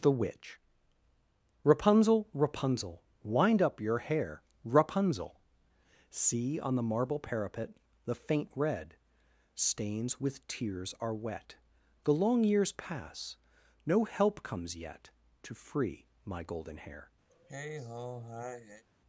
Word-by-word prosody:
THE 145 Hz, -, +7 dB
WITCH. 115 Hz, -7 st, -4 dB, 1.0 s
Rapunzel, 215 Hz, +8 st, +7 dB
Rapunzel, 130 Hz, -, -1 dB, 0.2 s
Wind 190 Hz, -, +4 dB
up -, -, +3 dB
your 110 Hz, +2 st, 0 dB
hair! 120 Hz, -, -3 dB, 0.2 s
RAPUNZEL. 155 Hz, +8 st, +3 dB, 0.7 s
See 125 Hz, +7 st, +1 dB
on 130 Hz, -2 st, -1 dB
the 125 Hz, -, +1 dB
marble 125 Hz, +6 st, 0 dB
parapet, 115 Hz, -3 st, -5 dB, 0.3 s
The 120 Hz, -, -2 dB
faint 150 Hz, +4 st, -2 dB
red 125 Hz, -, -2 dB, 0.6 s
stains 110 Hz, +4 st, 0 dB
with 135 Hz, -1 st, -4 dB
tears 95 Hz, -5 st, -5 dB
are 115 Hz, -1 st, -3 dB
wet; 110 Hz, 0 st, -8 dB, 0.5 s
The 150 Hz, -, +5 dB
long 225 Hz, +8 st, +4 dB
years 205 Hz, -2 st, +4 dB
pass, -, -, -9 dB, 0.5 s
no 200 Hz, +9 st, +4 dB
help 205 Hz, -1 st, +1 dB
comes 85 Hz, -1 st, -7 dB
yet 80 Hz, -3 st, -14 dB, 0.3 s
To -, -, -11 dB
free -, -, -5 dB, 0.2 s
my -, -, -7 dB
golden 80 Hz, -2 st, -9 dB
hair. -, -, -16 dB
130 Hz, 110 wpm, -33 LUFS, 110-155 Hz, 1.0 s, THE